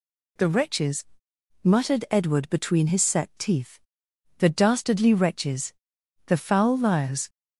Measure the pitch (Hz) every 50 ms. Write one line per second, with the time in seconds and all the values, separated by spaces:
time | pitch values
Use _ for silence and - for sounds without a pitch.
0 | _ _ _ _ _ _ _ - 190 170 160 233 294 - - - 156 143 147 -
1 | - - - _ _ _ _ _ _ _ _ _ - 180 196 233 254 - 285 240
2 | - _ - 208 175 160 147 147 135 - - 160 - - 180 165 156 156 175 190
3 | - - - 175 147 _ _ _ - - 185 135 123 - - _ _ _ _ _
4 | _ _ _ _ _ _ _ _ 180 170 156 - 196 214 247 - - - 220 185
5 | 220 233 220 185 185 165 - - - 147 135 131 - - _ _ _ _ _ _
6 | _ _ _ _ _ - 180 151 - - 202 196 214 240 254 254 247 214 180 156
7 | 139 131 135 139 - - _ _ _ _ _